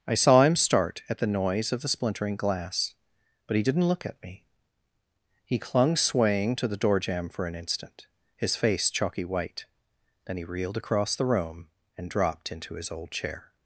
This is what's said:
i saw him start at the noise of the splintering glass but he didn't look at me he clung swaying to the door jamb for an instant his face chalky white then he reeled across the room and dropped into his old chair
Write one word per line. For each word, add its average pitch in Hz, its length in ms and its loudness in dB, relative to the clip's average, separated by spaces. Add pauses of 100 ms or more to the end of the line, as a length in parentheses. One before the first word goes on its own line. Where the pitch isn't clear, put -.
i 117 80 2
saw 131 280 8
him 156 120 6
start - 540 0
at - 100 -4
the 113 80 0
noise 101 440 0
of 123 100 -2
the 147 60 -6
splintering 104 480 -2
glass 92 600 -4 (520)
but 110 80 -2
he 107 80 2
didn't 151 240 2
look 175 180 -2
at - 180 -8
me 92 240 -14 (1000)
he 123 140 -2
clung 139 360 2
swaying 107 640 2
to 123 100 -2
the 104 100 -4
door 101 220 2
jamb 90 300 -4
for 90 160 -6
an 85 100 -6
instant - 520 -10 (280)
his - 200 -2
face 104 340 0
chalky 95 360 -2
white 90 400 -6 (600)
then 92 120 -6
he 87 60 -6
reeled 92 340 -6
across 104 380 -2
the 135 100 -2
room 85 440 -2 (280)
and 87 120 -8
dropped 85 420 -2
into 82 240 -10
his 82 140 -10
old 82 220 -10
chair - 400 -8 (140)